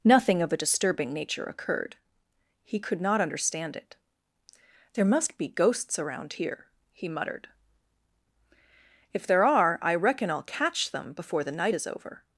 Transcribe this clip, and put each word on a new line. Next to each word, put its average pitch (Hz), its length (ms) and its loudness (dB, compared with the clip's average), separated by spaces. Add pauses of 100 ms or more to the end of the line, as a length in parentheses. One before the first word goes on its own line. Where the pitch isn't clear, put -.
Nothing 220 380 6
of 165 100 0
a 160 60 0
disturbing 156 560 0
nature - 300 -6
occurred. - 540 -6 (640)
He - 160 -6
could 202 220 -4
not 202 200 2
understand 160 540 -4
it. - 200 -14 (960)
"There 208 120 2
must 269 320 2
be 156 100 -4
ghosts - 520 0
around 147 340 -8
here," - 340 -8 (240)
he - 160 -10
muttered. - 420 -8 (1600)
"If - 140 -6
there 185 180 6
are, 196 360 4
I 170 140 2
reckon 208 340 0
I'll 151 140 -4
catch - 480 -4
them 139 220 -8
before 151 300 -4
the 147 80 -4
night 175 240 0
is 165 140 -4
over." - 360 -12 (160)